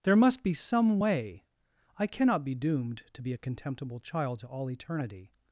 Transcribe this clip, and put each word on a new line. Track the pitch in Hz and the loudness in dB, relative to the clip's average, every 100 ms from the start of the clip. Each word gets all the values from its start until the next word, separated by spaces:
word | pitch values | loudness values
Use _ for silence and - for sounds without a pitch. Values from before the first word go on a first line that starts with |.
There | 190 | 6
must | 208 254 254 | 6 6 4
be | 196 | -2
some | 160 - 233 226 208 | -4 0 2 4 4
way! | 208 160 107 85 _ _ _ _ _ - | 2 0 -2 -12 _ _ _ _ _ -6
I | 208 | -4
cannot | - 262 180 | 2 2 4
be | 135 | 0
doomed | 127 151 147 117 117 - | -2 0 0 -2 -6 -12
to | - | -10
be | 123 | -6
a | 123 | -6
contemptible | 131 120 143 131 135 120 | -6 -6 -6 -8 -8 -10
child | - 165 139 120 | -6 -4 -4 -4
to | 123 | -8
all | 131 131 | -6 -6
eternity! | 127 - 165 123 98 95 _ _ | -6 -6 -6 -6 -10 -18 _ _